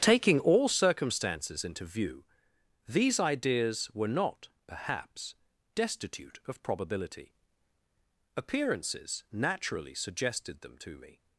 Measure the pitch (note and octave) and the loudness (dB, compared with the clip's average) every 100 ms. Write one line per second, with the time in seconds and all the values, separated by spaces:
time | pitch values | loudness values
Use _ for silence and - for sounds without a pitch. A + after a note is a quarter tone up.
0 | - A#3+ G#3+ D3 E3 G3 C#4 - F#3 E3+ | 8 6 6 6 8 6 6 4 4 4
1 | C3 - G2+ E2 - D#2+ F2+ E2 F2 G#2 | -2 0 -2 -4 -6 -6 -8 -8 -6 -2
2 | F#2 C2 _ _ _ _ _ _ - C#3 | -2 -4 _ _ _ _ _ _ -2 2
3 | C4 A#3 E3 C#3+ C3+ B2 A2+ A2 - G#2+ | 2 2 0 0 2 2 2 0 -6 -2
4 | G#2+ C#3 G3+ - - _ - F#2 - A#2+ | 0 0 -2 -4 -20 _ -16 -10 -6 -6
5 | - - - - _ _ _ - A3+ - | -8 -14 -14 -16 _ _ _ -2 -2 -4
6 | F#2+ - C#2 - - B2+ - G2 E2+ G2+ | -10 -10 -14 -14 -12 -8 -4 -4 -2 -4
7 | F2 - C#2 _ _ _ _ _ _ _ | -6 -10 -18 _ _ _ _ _ _ _
8 | _ _ _ - - C#4 C#4+ A2 - - | _ _ _ -10 -4 -2 0 -2 -4 -8
9 | - - _ G#2 D3 F#3+ - D#2+ C#2 C#2 | -8 -12 _ -4 -2 -2 -4 -6 -8 -8
10 | - F2+ B2 - - D2 B1+ B1 - C#2+ | -8 -2 -2 -2 -10 -14 -16 -16 -16 -16
11 | C2+ - _ | -18 -20 _